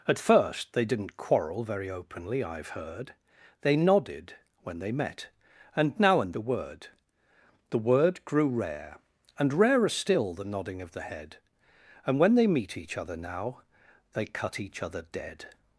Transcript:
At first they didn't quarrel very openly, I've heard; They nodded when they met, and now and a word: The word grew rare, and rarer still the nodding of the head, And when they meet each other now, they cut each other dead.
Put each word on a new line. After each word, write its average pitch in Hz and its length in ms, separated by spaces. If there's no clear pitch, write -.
At 143 100
first - 560
they 120 100
didn't 107 340
quarrel 98 460
very 98 260
openly, 92 540
I've 82 260
heard; 85 440
They 147 160
nodded 156 560
when 87 160
they 98 120
met, 131 380
and 151 240
now 190 220
and 92 140
a 117 40
word: 107 460
The 123 100
word 135 440
grew 151 240
rare, 76 520
and 143 160
rarer 220 360
still 127 460
the 95 100
nodding 98 360
of 87 120
the 90 100
head, 78 360
And 135 140
when 208 160
they 233 100
meet 139 320
each 82 180
other 87 200
now, 90 460
they 110 140
cut - 340
each 98 200
other 90 220
dead. 78 540